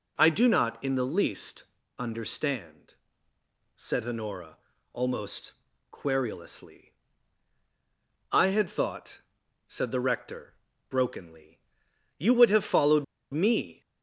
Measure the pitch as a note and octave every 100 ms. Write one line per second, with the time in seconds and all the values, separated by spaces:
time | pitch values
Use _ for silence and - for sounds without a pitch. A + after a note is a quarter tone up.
0 | _ - D#3+ D#3+ A#3+ E3+ A#2 - C3+ C3
1 | B2+ F3 D3 G2 - - - _ _ -
2 | A#2+ A2+ G#2+ - C#3+ B2+ E2 D#2 - _
3 | _ _ _ _ _ _ _ - - C3
4 | A2+ A#2 G#2+ F#2+ D#2+ D#2+ _ _ _ B2
5 | B2+ A#2 G#2 - - _ _ _ _ -
6 | C#3 C3+ B2 F#2 E2+ - F2 D#2+ _ _
7 | _ _ _ _ _ _ _ _ _ _
8 | _ _ _ C3+ F#3+ G3+ G3+ - A2+ F#2
9 | - - _ _ _ _ _ - B2 B2+
10 | B2+ A#2+ - F2 C#2+ _ _ _ _ C3
11 | B2+ G#2+ E2+ D#2+ D#2 _ _ _ _ _
12 | _ _ G3 A#3+ A#3 G#3 - E3+ D3 D3+
13 | C#3+ _ _ D3 G3+ G#3+ F#2 D#2+ _ _